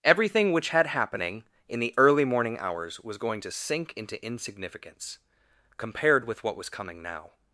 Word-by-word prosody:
Everything 215 -2 +6
which 165 -1 +1
had 165 0 +5
happening 95 -4 -3 0.3
in 120 - -5
the 120 0 -1
early 140 +2 +7
morning 120 -2 0
hours 85 -4 -6
was 105 -3 -11
going 110 -2 -3
to - - -9
sink 155 +2 -4
into 110 -1 -10
insignificance 110 -4 -10 0.6
compared 120 +3 +2
with 115 - -7
what - - -3
was - - -9
coming 85 -4 -11
now. 80 -3 -11
115 Hz, 165 wpm, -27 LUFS, 100-150 Hz, 0.6 s, early